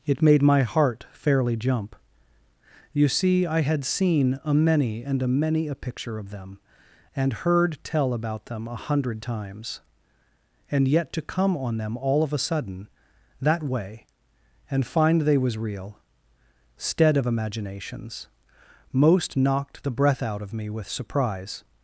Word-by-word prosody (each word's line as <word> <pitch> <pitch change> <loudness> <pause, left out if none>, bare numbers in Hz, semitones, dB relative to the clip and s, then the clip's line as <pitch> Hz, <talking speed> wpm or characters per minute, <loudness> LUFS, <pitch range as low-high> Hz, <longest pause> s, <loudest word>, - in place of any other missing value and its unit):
It 145 0 0
made 150 -2 +7
my 140 -1 +6
heart 130 -1 +1
fairly 130 -5 +1
jump. 115 -2 -2 1.0
You 145 0 +4
see, 185 +5 +3
I 165 -1 +1
had 150 -2 0
seen 140 -6 +2
a 150 -2 -1
many 145 -7 +2
and 135 -1 -2
a 130 - 0
many 155 +5 +1
a 145 - -5
picture 120 -3 -8
of 100 -2 -10
them, 100 -1 -12 0.6
and 135 -1 0
heard 175 +2 +2
tell 145 -5 0
about 110 -2 -5
them 115 -1 -8
a 120 - -8
hundred 125 -2 -2
times, 110 -2 -7 0.9
and 135 -2 +3
yet 160 +1 +2
to 160 - -3
come 185 +3 0
on 120 -4 -3
them 110 +2 -4
all 135 +4 +2
of 150 -1 -3
a - - +1
sudden, 115 - -3 0.5
that 155 +4 +2
way, 115 -6 -5 0.7
and 135 -2 +1
find 160 +3 +3
they 150 -1 +4
was 125 -4 0
real, 105 -2 -7 0.8
'stead 155 -3 +3
of 130 -3 +1
imaginations, 110 -4 -5 0.6
'most 160 +6 +4
knocked 135 +1 0
the 140 - -2
breath 140 +2 +2
out 105 -2 -3
of 105 +2 -10
me 110 -1 -5
with 105 -2 -7
surprise. 110 -6 -3
135 Hz, 155 wpm, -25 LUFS, 110-150 Hz, 1.0 s, made